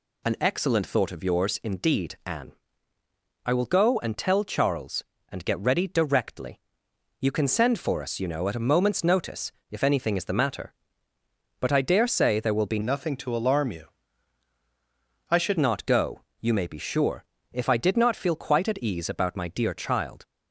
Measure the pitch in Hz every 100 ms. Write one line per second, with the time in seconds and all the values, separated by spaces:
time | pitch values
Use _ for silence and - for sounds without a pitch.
0 | _ _ 117 113 175 - 139 110 90 113
1 | 92 85 92 87 98 - 110 95 165 127
2 | 82 - - 80 67 _ _ _ _ _
3 | _ _ _ _ - 123 123 185 220 254
4 | 113 110 - 196 208 - 110 82 67 -
5 | - _ _ 92 95 90 107 147 190 -
6 | 151 135 - - 120 110 _ _ _ _
7 | _ _ 135 147 143 - 240 233 - 82
8 | 69 - 92 80 95 113 117 160 196 202
9 | 170 185 - - - _ _ 107 139 143
10 | 113 98 - 98 135 - - _ _ _
11 | _ _ _ _ _ _ 127 139 135 185
12 | 240 - 131 107 110 107 101 107 107 135
13 | 156 139 - 117 120 143 135 82 78 _
14 | _ _ _ _ _ _ _ _ _ _
15 | _ _ _ 175 - 170 135 104 - 123
16 | 78 58 _ _ 117 110 87 76 - 156
17 | 123 64 _ _ _ - - 202 180 214
18 | 240 214 185 160 - 151 190 208 113 87
19 | 85 98 92 - 90 - 110 82 - 123
20 | 73 55 - _ _